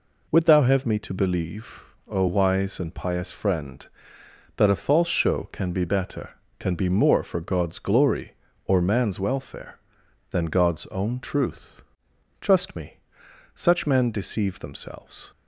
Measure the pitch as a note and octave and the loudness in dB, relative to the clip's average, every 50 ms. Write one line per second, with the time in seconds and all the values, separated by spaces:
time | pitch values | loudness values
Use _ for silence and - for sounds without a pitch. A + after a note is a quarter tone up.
0 | _ _ _ _ _ _ - E3 D#3+ - D#3 D3+ C3+ B2 C3+ C3+ C3+ A#2+ G#2+ G#2+ | _ _ _ _ _ _ 2 4 6 6 6 6 6 4 4 2 2 0 0 0
1 | - - G2 F#2 G2 F#2 F2+ F2 E2 E2 F#2 G#2+ A2+ - - - - - _ _ | -2 -6 -2 0 0 2 2 0 -2 -4 -8 -12 -14 -14 -18 -20 -20 -20 _ _
2 | _ - G#2+ F#2+ F#2+ F2+ F2+ G2+ F#2+ F#2+ F#2+ F#2+ G2 F#2+ - - F2 E2 - - | _ -4 0 0 2 2 2 2 2 2 2 0 -2 -4 -4 -6 -8 -8 -8 -6
3 | - F#2 F2+ F2 F2 - - - - G#2 F2+ D#2 D2 C#2 C2 - - - _ - | -4 -2 -2 -2 -4 -6 -10 -2 0 0 0 0 -4 -8 -12 -14 -18 -20 _ -20
4 | - - - - - - - - _ _ _ - A2+ G2+ G2+ - - - C#3+ E3 | -20 -20 -20 -20 -20 -20 -20 -20 _ _ _ 0 2 2 2 0 0 2 2 2
5 | E3+ - - - - F#2+ D#2+ - - - - - F#2 F2+ F2 F#2 F2+ E2+ G2+ G2 | 2 0 -2 0 0 0 0 0 -4 -8 -6 -4 -4 -2 0 -2 0 0 0 -2
6 | F2+ - - - - - - _ _ _ _ _ - G#2 F2+ E2 F#2+ F2+ F2+ G2+ | -2 -4 -10 -12 -12 -12 -16 _ _ _ _ _ -4 -4 -2 0 0 0 2 2
7 | C3+ D#3 A#2+ D#2+ - - - F2 E2 - F#2+ F2+ F2 E2 D#2+ - - - G2+ B2 | 4 4 2 2 0 -4 -6 -6 -4 -2 0 0 0 -2 -4 -8 -2 2 2 4
8 | D3 C3 F2 C2+ C#2+ - _ _ _ _ _ _ _ - G2 F2+ F2 F#2 G#2+ B2 | 4 2 0 -2 -6 -12 _ _ _ _ _ _ _ 2 2 2 4 2 2 2
9 | B2 G#2+ F2+ - F#2+ G#2 C3 C#3 - - - - - - - _ _ _ _ _ | 0 0 -2 -2 -2 -2 -2 -4 -6 -10 -14 -14 -14 -16 -18 _ _ _ _ _
10 | _ _ _ _ _ _ - F2+ E2 D#2+ - F#2 F2+ F2 E2+ E2 - - - F#2+ | _ _ _ _ _ _ -2 -2 -2 2 2 4 4 4 2 -2 -8 -8 -4 -4
11 | G2 A2 B2 B2 - - - C#3+ C3+ E2+ - - - - - - - _ _ _ | -2 -2 -4 -6 -8 -4 -2 -2 -2 -2 -4 -10 -20 -20 -20 -20 -20 _ _ _
12 | _ _ _ _ _ _ _ _ - - F#3+ F3+ - - - E2+ D2+ - - _ | _ _ _ _ _ _ _ _ 2 2 2 2 2 -4 -8 -12 -12 -12 -16 _
13 | _ _ _ _ - - - - - _ _ - - E3 F3 - - D3 C3+ C3 | _ _ _ _ -20 -20 -20 -20 -20 _ _ 0 2 2 2 2 2 2 2 2
14 | B2 A#2+ G#2 G#2+ F#2+ - - A2 G#2 G2 F2+ - - C#2+ C#2 - - - - - | 2 2 -2 -4 -6 -4 -2 -2 -2 -2 -2 -6 -12 -10 -10 -10 -10 -10 -12 -14
15 | - _ - - - - _ _ _ | -16 _ -14 -14 -14 -16 _ _ _